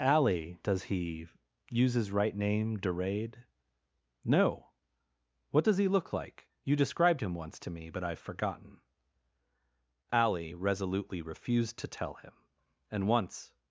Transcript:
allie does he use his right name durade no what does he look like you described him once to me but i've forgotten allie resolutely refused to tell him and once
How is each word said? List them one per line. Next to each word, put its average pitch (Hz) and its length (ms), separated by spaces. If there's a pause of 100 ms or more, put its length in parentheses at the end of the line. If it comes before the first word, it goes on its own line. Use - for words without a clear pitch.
allie 104 600
does 98 220
he 85 420 (420)
use 123 240
his 113 160
right 101 260
name 107 420
durade 98 680 (800)
no 147 460 (800)
what 160 120
does 202 140
he 196 100
look 190 240
like - 380 (140)
you 143 120
described 151 460
him 90 140
once 80 240
to - 100
me 82 220
but 90 120
i've 85 240
forgotten - 540 (1300)
allie 92 440
resolutely 95 680
refused 113 560
to - 100
tell - 280
him - 180 (560)
and 98 180
once 107 460 (160)